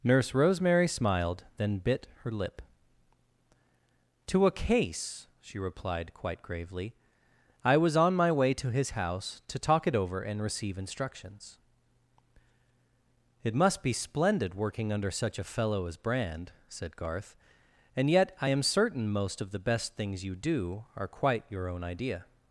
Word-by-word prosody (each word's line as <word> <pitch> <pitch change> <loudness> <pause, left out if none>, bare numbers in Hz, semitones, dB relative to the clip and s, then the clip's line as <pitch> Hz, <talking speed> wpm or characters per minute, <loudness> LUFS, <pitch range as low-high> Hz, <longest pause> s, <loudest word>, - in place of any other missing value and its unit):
Nurse 130 +2 +5
Rosemary 175 +4 +5
smiled, 90 - 0
then 105 -2 -1
bit 120 +8 -1 0.2
her 120 - -5
lip. 105 -4 -6 1.6
"To 190 +1 +6
a - - +5
case," 225 - 0
she - - -11
replied 90 -2 -6
quite - - -6
gravely. 90 +5 -8 0.7
"I - - +7
was 165 0 +4
on 170 +3 +6
my 170 -1 +5
way 135 -4 +4
to 130 -1 -3
his 135 +2 0
house 85 -8 -5
to - - -6
talk 160 +1 +4
it - - +2
over 95 0 -1
and 105 0 -5
receive 105 -2 -4
instructions." 100 -2 -9 1.8
"It 115 -1 -2
must 185 - +4
be 130 - +1
splendid 165 - +1
working 105 +1 -3
under 100 -1 -1
such 85 - -2
a - - -7
fellow 105 -5 -1
as 85 -2 -9
Brand," 90 -5 -3 0.2
said - - -10
Garth; 80 -1 -7 0.6
"and 130 +2 +3
yet 185 +3 +5
I 135 - +2
am 135 +1 +3
certain 140 - +3
most 100 -2 -2
of 100 -3 -6
the 100 - -6
best 115 +3 -1
things 100 -3 -5
you 95 -1 -6
do 105 - -3
are 100 - -5
quite 125 -3 0
your 90 -2 -5
own 90 0 -7
idea. 90 +9 -5
110 Hz, 155 wpm, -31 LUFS, 95-140 Hz, 1.8 s, I